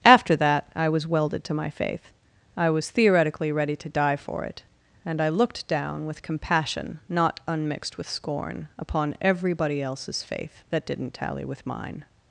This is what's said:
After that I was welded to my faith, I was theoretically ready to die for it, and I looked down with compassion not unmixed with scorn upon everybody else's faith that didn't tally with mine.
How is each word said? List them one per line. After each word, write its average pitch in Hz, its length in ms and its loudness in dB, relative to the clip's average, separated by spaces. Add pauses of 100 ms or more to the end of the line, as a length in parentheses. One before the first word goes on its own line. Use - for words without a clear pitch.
After 233 340 8
that 147 280 2 (100)
I 160 140 0
was 156 180 0
welded 156 380 0
to - 80 -4
my 151 160 -2
faith, - 400 -4 (480)
I 170 120 2
was 156 200 0
theoretically 170 600 4
ready 147 260 0
to - 120 -10
die 143 260 2
for - 280 -8
it, - 200 -10 (420)
and 160 160 -2
I 156 80 2
looked 214 380 0
down 151 380 -4
with 156 160 -8
compassion 160 880 -2
not 170 400 0
unmixed 156 500 -4
with 165 120 -10
scorn 151 580 -6 (120)
upon 151 420 -2
everybody 175 600 0
else's - 420 -6
faith - 280 -8 (180)
that 160 160 -2
didn't - 280 -4
tally - 320 -6
with 135 200 -10
mine. 117 380 -8 (280)